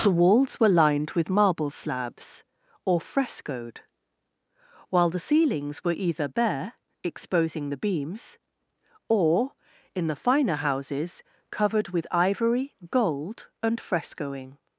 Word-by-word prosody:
The 210 - +6
walls 195 +9 +5
were 225 - +7
lined 150 -5 +4
with 165 0 -1
marble 185 -6 +3
slabs, 125 -3 -6 0.4
or 180 -2 +3
frescoed, 140 - -4 1.1
while 175 -2 +4
the 180 - -3
ceilings 165 - +1
were 175 - +2
either 170 -4 -1
bare, 220 - -1 0.3
exposing 165 -3 -1
the 140 - -4
beams, 180 - -4 0.7
or, 210 - +3 0.4
in 175 -4 -1
the 155 - -1
finer 250 - +2
houses, 145 +3 -3 0.3
covered 210 -2 0
with 170 -2 -2
ivory, 230 +9 +1
gold, 190 - -1
and 225 +1 +1
frescoing. 140 -8 -5
175 Hz, 120 wpm, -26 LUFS, 150-210 Hz, 1.1 s, were